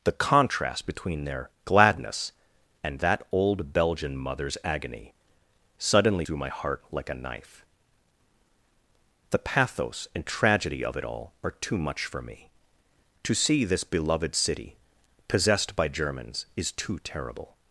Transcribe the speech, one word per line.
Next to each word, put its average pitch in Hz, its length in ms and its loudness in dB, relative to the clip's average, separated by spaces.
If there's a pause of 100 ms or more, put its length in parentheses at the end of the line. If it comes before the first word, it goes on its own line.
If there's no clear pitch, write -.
The 87 80 4
contrast - 760 0
between 80 380 -6
their 67 260 -8 (120)
gladness, 107 680 6 (520)
and 71 160 -6
that 87 220 2 (100)
old 95 400 2
Belgian 80 460 0
mother's 65 460 -6
agony, 65 500 -6 (640)
suddenly 101 480 4
through 78 160 -2
my 67 100 -4
heart 67 420 -6
like 73 200 -6
a 73 40 -6
knife. 64 520 -12 (1600)
The - 80 2
pathos - 760 -2
and 87 100 -6
tragedy 78 600 2
of 64 100 -6
it 64 80 -6
all 58 300 -8 (100)
are 92 80 -2
too - 240 -4
much 76 300 -2
for 67 160 -8
me. 57 260 -16 (760)
To 117 100 0
see 143 320 4
this 90 180 0
beloved 80 500 0
city - 440 -2 (500)
possessed 101 480 2
by 80 140 0
Germans 67 560 -6 (100)
is 90 160 -4
too - 320 -6
terrible. - 520 -10 (160)